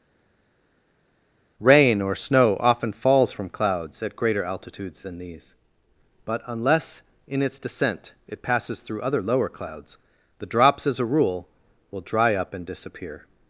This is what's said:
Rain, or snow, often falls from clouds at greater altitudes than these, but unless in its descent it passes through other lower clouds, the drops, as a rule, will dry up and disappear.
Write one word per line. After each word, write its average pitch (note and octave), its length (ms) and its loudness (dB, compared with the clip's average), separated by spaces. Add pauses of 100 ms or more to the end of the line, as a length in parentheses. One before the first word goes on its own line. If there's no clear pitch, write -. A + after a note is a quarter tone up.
(1600)
Rain, B2 440 6
or G2 100 -2
snow, A#2+ 460 4
often A#2 340 2
falls C3 380 4
from F#2+ 180 -8
clouds F2 540 -2
at G#2+ 160 -8
greater G#2+ 260 0
altitudes F#2 580 -10
than F2+ 160 -10
these, F2 380 -14 (680)
but A2+ 200 -4
unless B2 560 0 (260)
in C#3 140 -2
its C3+ 180 -2
descent - 520 -2 (160)
it - 140 -12
passes A#2+ 400 -2
through G#2+ 200 -8
other B2 200 0
lower A2 260 0
clouds, D#2 500 -12 (420)
the G2+ 60 -10
drops, A#2+ 400 4
as C3 140 -2
a B2 60 0
rule, A2 420 0 (440)
will G2 100 -8
dry A2 320 2
up F#2 200 -2
and F2+ 120 -8
disappear. F2 600 -12 (240)